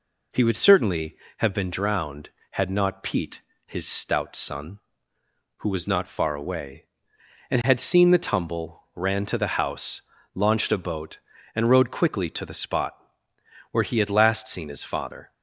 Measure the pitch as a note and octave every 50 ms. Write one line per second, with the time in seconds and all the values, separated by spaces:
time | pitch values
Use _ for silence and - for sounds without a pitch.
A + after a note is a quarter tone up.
0 | _ _ _ _ _ _ - - A#2+ A2+ A2+ - - - G3+ F3 B2+ G2+ F2+ D#2+
1 | D#2 D#2 - _ - - _ _ A2+ G#2+ F#2 G#2 F#2+ F2+ E2+ - G2 G#2 G#2+ F#2
2 | D#2+ D2+ C#2 D2 D2+ - _ _ _ _ - - G2 F2+ F#2+ G#2 G2+ F#2+ F#2+ -
3 | - - - - D#2+ D2+ - - _ _ _ _ _ _ - F#2 D#2+ - - -
4 | - - E2+ D2 D2 - - - - - D2 C#2+ D2 D#2+ G2+ G2+ _ _ _ _
5 | _ _ _ _ _ _ _ _ _ _ _ _ - G#2 F#2+ F2+ - G#2 G2 F2+
6 | F2+ - - - E2 D#2 D2+ D2 D2 E2+ F2+ E2 D2 C#2 C#2 - _ _ _ _
7 | _ _ _ _ _ _ - _ - _ C#3 B2 - C3+ C3 B2 - - - F3+
8 | F3+ F3 F3+ - - - - F#2+ F2 D#2+ E2+ E2+ E2 E2 - - _ _ _ E2+
9 | F2+ F#2+ G2 G2+ G2+ - - G#2 G#2+ G2 - - D#2 C#2+ C#2+ - - - - -
10 | _ _ _ _ _ _ _ F#2 G2+ G#2+ A2 G#2+ - - A2 F#2 E2+ F2+ E2 D#2
11 | D#2 - - - _ _ _ - - - _ A2+ A2+ A#2 B2+ C3 B2 - - -
12 | F3+ D#3 - G#2 F2+ E2 _ - - - - - - - - D#2 D2 C2+ - _
13 | _ _ _ _ _ _ _ _ _ _ - - - _ - A#2 G#2 - A#2+ G#2+
14 | G#2 - G2+ G#2+ A2 A2 A2 - - - - F2+ D#2+ D2+ C#2+ C#2+ - - - D#2
15 | C#2 B1 B1+ C#2 - _ _ _